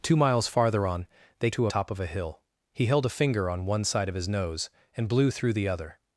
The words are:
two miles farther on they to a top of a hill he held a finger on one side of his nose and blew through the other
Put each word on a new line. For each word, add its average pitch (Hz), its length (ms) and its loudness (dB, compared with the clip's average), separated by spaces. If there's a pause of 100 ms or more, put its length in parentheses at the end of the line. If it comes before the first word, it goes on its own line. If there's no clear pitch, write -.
two - 140 2
miles 131 320 4
farther 107 400 2
on 87 200 -4 (320)
they 120 120 2
to 117 160 0
a 101 40 0
top 101 220 -2
of 98 100 -6
a 92 60 -4
hill 82 340 -6 (320)
he 123 140 0
held 131 200 2
a 113 40 0
finger 110 400 0
on 90 160 -4
one 104 180 0
side 101 240 -2
of 92 60 -6
his 90 140 -4
nose 90 420 -4 (260)
and 113 120 -4
blew 131 220 2
through 120 240 -2
the 101 140 0
other 85 300 -6 (180)